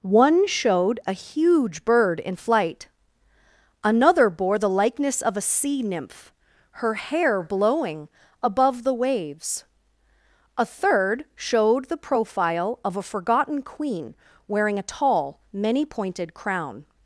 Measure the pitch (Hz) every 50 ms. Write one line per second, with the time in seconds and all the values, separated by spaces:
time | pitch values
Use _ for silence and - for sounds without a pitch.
0 | - 190 196 220 254 294 320 359 403 392 - - - 240 185 180 180 196 240 -
1 | - - 190 - - - - 302 320 349 349 311 254 208 151 - _ 226 233 240
2 | 226 185 170 160 - - 185 - - 220 226 220 190 165 - _ - _ _ _
3 | _ _ _ _ _ _ _ _ _ _ _ _ _ _ _ _ - 214 226 226
4 | 262 330 349 339 247 202 165 - 190 185 202 214 208 202 190 190 202 240 - -
5 | 285 277 254 - - 233 190 202 196 - - - - 285 285 269 233 202 180 160
6 | 135 - - - - - _ _ _ _ _ _ _ _ _ - 247 220 220 208
7 | - - 285 330 349 285 214 190 170 - 202 190 202 220 262 330 285 180 151 156
8 | 151 - _ _ _ _ _ _ - 247 190 262 262 269 254 247 226 269 262 226
9 | 247 262 277 214 165 147 143 160 - - - - _ _ _ _ _ _ _ _
10 | _ _ _ _ _ _ _ _ _ _ _ - 233 - - - - 403 330 202
11 | 190 190 226 262 302 _ _ - - - 247 226 214 214 233 233 262 - 339 -
12 | - - - 226 220 - - 202 175 165 170 170 175 208 247 _ - 202 175 202
13 | - - - 202 175 - 233 269 - - 302 285 269 - - - 302 285 220 165
14 | 143 - - _ _ _ _ _ _ - 208 208 208 208 208 196 190 - - -
15 | 294 269 226 170 139 139 - _ _ _ - 196 208 220 240 277 302 302 - 233
16 | 202 190 175 - 175 156 _ - - 208 190 180 160 135 98 117 147 _ _ _
17 | _